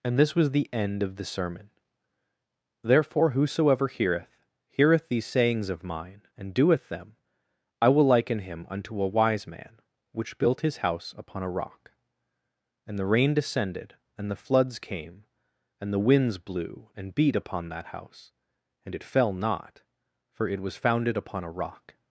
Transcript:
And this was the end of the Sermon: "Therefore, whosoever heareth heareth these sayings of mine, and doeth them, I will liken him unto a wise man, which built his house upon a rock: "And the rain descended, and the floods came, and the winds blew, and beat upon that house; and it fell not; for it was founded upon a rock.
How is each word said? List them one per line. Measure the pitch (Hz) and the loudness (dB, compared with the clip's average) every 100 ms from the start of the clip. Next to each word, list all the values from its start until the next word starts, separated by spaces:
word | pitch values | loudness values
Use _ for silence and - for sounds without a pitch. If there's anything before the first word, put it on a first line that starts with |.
And | 123 123 | 0 2
this | 151 | 4
was | 170 147 | 4 2
the | 143 - | 0 -2
end | 117 101 101 | -4 -4 -2
of | 98 95 | -4 -6
the | |
Sermon: | 95 - 87 85 101 _ _ _ _ _ _ _ _ _ _ _ | -8 -6 -6 -8 -16 _ _ _ _ _ _ _ _ _ _ _
"Therefore, | 110 135 151 151 160 | 4 4 4 0 2
whosoever | 127 143 - 151 127 135 | 2 0 2 2 2 0
heareth | - 98 85 - _ _ _ | 0 0 0 -6 _ _ _
heareth | _ - 151 165 _ | _ 2 4 4 _
these | 120 - | -4 -2
sayings | 131 120 117 95 | 0 2 0 -4
of | 85 | -6
mine, | 92 80 90 101 _ | -6 -10 -10 -18 _
and | - 98 | -14 -4
doeth | 95 160 165 _ | 2 4 4 _
them, | 85 92 _ _ _ _ _ _ _ | -12 -12 _ _ _ _ _ _ _
I | 117 | 4
will | 143 | 6
liken | 139 120 117 110 | 6 4 2 -6
him | 92 82 - | -6 -12 -8
unto | 98 - 110 | -8 -6 -4
a | 98 | 0
wise | 107 110 107 | 2 2 0
man, | - 85 - _ _ _ _ | -8 -16 -18 _ _ _ _
which | 113 - - | -8 -8 -2
built | 131 127 | 0 0
his | 156 - | -4 -2
house | 90 85 - | -4 -4 -10
upon | - - 98 | -18 -12 -6
a | 92 | -4
rock: | 90 - _ _ _ _ _ _ _ _ _ _ _ - | -4 -8 _ _ _ _ _ _ _ _ _ _ _ -10
"And | 101 | -4
the | |
rain | 95 113 139 | 2 4 4
descended, | 151 143 135 98 87 107 _ _ - | 2 -2 -2 -2 -6 -12 _ _ -10
and | 101 | -8
the | 101 | -8
floods | - 131 131 110 | 2 2 2 -4
came, | - 92 80 90 _ _ _ _ _ _ | -10 -10 -10 -18 _ _ _ _ _ _
and | 101 | -4
the | 101 | 0
winds | 107 139 123 95 | 4 4 4 -4
blew, | - 90 85 - 113 | -6 -6 -6 -10 -18
and | - 95 | -12 -6
beat | 117 151 | 0 2
upon | 107 - 90 85 | 0 -4 -8 -8
that | 82 - | -12 -12
house; | 87 90 - - _ _ _ _ _ | -14 -16 -20 -20 _ _ _ _ _
and | - | -10
it | 87 | -10
fell | - 135 117 | -2 2 2
not; | 92 110 98 - _ _ _ _ _ _ | 0 -2 -2 -6 _ _ _ _ _ _
for | _ 90 | _ -4
it | 98 | -2
was | 95 - | -6 -2
founded | 120 117 117 | 0 0 -2
upon | 107 - 98 | -4 -6 -10
a | 87 | -8
rock. | 85 80 - - _ _ | -6 -8 -8 -20 _ _